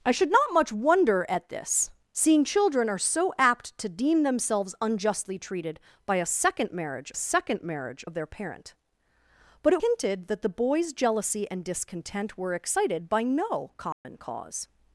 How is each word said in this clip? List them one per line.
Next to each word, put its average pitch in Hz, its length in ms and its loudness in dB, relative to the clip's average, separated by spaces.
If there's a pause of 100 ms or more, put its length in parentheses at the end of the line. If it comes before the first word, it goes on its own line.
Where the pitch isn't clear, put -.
I 247 80 4
should 294 200 2
not 494 220 4
much 320 180 2
wonder 226 580 4
at 175 200 -4
this, - 420 -2 (200)
seeing 302 320 6
children 269 460 2
are 196 80 -2
so 339 400 0
apt 247 400 0
to 214 120 -6
deem 285 340 2
themselves 220 580 0
unjustly 208 560 -2
treated 165 420 -8 (280)
by 196 80 2
a 180 100 2
second - 460 0
marriage 143 420 -6
second - 480 0
marriage 139 420 -6
of 175 80 -12
their 160 140 -6
parent; - 480 -12 (880)
but 311 100 6
it 370 80 2
hinted 208 460 0
that 208 160 -4
the 220 60 0
boy's 285 440 0
jealousy 220 600 0
and 180 120 -6
discontent 185 720 -6
were 185 160 -4
excited 175 560 -2
by 214 140 2
no 254 560 -2
common 131 380 -10
cause. - 520 -10 (260)